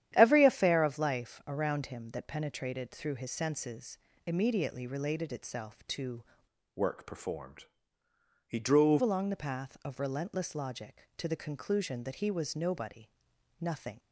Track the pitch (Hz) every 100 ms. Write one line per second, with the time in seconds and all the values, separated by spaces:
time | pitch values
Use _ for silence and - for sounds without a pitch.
0 | _ - 226 294 277 - 185 165 151 135
1 | 151 127 120 - - 143 151 147 139 120
2 | 113 110 - 151 151 - 131 127 123 -
3 | 156 127 127 - 160 147 127 117 131 -
4 | _ _ - 170 226 226 143 127 123 139
5 | 147 156 160 123 - 123 107 - - -
6 | 131 117 - _ _ _ _ - 98 -
7 | - 95 - 80 67 73 - _ _ _
8 | _ _ _ _ _ 117 113 147 151 151
9 | 240 190 196 202 147 131 135 - 139 131
10 | 139 135 180 185 170 151 135 120 107 -
11 | _ - 160 160 - 147 - 208 190 123
12 | 123 - 208 180 151 151 170 185 110 110
13 | 110 _ _ _ _ _ 170 151 - 104
14 | _